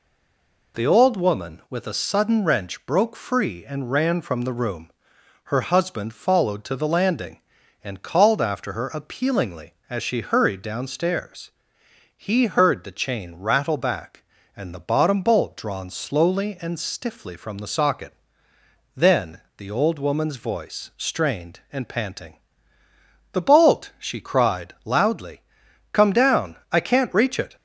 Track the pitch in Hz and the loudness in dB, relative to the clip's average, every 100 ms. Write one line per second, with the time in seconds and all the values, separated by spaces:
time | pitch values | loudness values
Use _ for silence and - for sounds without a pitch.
0 | _ _ _ _ _ _ _ - 120 202 | _ _ _ _ _ _ _ -2 2 6
1 | 262 202 180 127 85 78 _ 123 110 - | 4 4 0 0 -4 -12 _ -8 -6 -6
2 | - 202 214 226 180 120 90 - - 156 | -2 0 2 2 2 0 0 -12 0 0
3 | 226 - - 254 165 87 - 139 123 139 | 0 -4 -4 -2 -2 -6 -8 -8 -2 0
4 | 165 175 - 123 123 120 117 85 82 _ | 2 -2 -2 -2 -2 -2 -2 -4 -12 _
5 | _ _ _ _ - 139 98 180 185 107 | _ _ _ _ -2 -2 2 2 2 -6
6 | 104 - - 185 117 104 - 135 151 170 | -8 -6 0 2 2 -2 -6 -4 0 2
7 | 190 143 90 - _ _ _ _ 101 98 | 0 -2 -8 -12 _ _ _ _ -12 -10
8 | - 170 214 202 110 98 - 104 127 151 | -2 4 4 4 0 -2 -6 -6 -6 -6
9 | - - 262 240 113 82 80 _ _ 120 | -10 -4 0 0 -2 -6 -16 _ _ -6
10 | - 123 - 247 190 95 107 113 131 - | -4 -6 0 0 0 -2 -6 -6 -8 -4
11 | 170 175 - - - _ _ _ _ _ | -2 -4 -6 -20 -20 _ _ _ _ _
12 | _ _ - 240 233 - 185 110 98 - | _ _ -2 0 2 4 4 2 -6 -8
13 | - 120 87 82 101 131 143 147 127 92 | -6 -4 -8 -6 0 0 2 -2 -2 -4
14 | - - _ _ _ - 95 87 - 120 | -8 -20 _ _ _ -12 -10 -10 0 2
15 | 170 202 185 220 101 - 110 95 92 - | 4 2 4 2 2 -6 -6 -6 -8 -10
16 | - 147 170 190 208 196 170 170 - - | -2 2 2 2 -4 -6 -6 -6 -6 -6
17 | 240 - 92 87 113 101 104 - 147 127 | -8 -8 -12 -10 -10 -8 -6 0 0 -2
18 | 73 _ _ _ _ _ _ _ _ - | -12 _ _ _ _ _ _ _ _ 2
19 | 175 147 87 80 _ _ 98 110 151 151 | 4 4 -2 -14 _ _ -6 0 0 0
20 | 139 147 156 135 120 92 80 - - _ | -2 0 -2 -4 -4 -4 -6 -14 -16 _
21 | - - 156 101 85 - _ 139 123 - | -8 -2 -2 -2 -8 -18 _ -10 -6 -4
22 | 104 92 82 - _ _ _ _ _ _ | -6 -8 -16 -20 _ _ _ _ _ _
23 | _ _ _ 185 170 302 330 147 - _ | _ _ _ -2 6 8 8 4 -4 _
24 | - 113 - 131 120 90 85 - - 131 | -10 -10 -2 2 2 2 -10 -14 -2 0
25 | 208 175 87 - _ _ _ _ _ - | 0 -2 -10 -16 _ _ _ _ _ 4
26 | 208 185 269 180 90 - _ 151 - 254 | 4 6 4 2 -2 -12 _ -2 2 2
27 | 254 180 254 - 98 - | 4 2 2 0 -6 -8